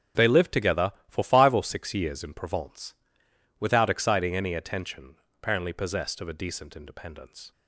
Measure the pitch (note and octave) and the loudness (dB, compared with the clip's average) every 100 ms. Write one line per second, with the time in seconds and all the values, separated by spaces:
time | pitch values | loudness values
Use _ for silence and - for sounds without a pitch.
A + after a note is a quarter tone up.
0 | _ - A#2 C#3+ F3+ C3 G2 E2 F#2+ - | _ 4 6 6 4 0 0 2 0 -2
1 | _ - - B2+ C3+ A#2 - G#2 - G2+ | _ -6 4 6 8 6 -2 -8 -6 -4
2 | D#2+ C#2 D#2+ - F2 F#2 C#2+ - - _ | -4 -4 -12 -10 -6 -6 -6 -14 -18 _
3 | _ _ _ _ _ _ G#2+ A#2 G#2+ F#2+ | _ _ _ _ _ _ 2 2 2 0
4 | - G2+ F2+ F#2 F#2+ E2+ - G2 - - | 0 0 0 -2 -2 -4 -6 -8 -8 -14
5 | C2 - _ _ - G2+ F2 - F#2+ F#2 | -18 -20 _ _ -4 -4 -4 -6 -4 -4
6 | D2+ - E2+ D#2+ F2+ - D2+ D#2 D2+ - | -6 -8 -10 -8 -8 -10 -14 -16 -18 -16
7 | F2 D2+ - - - _ | -16 -16 -18 -20 -20 _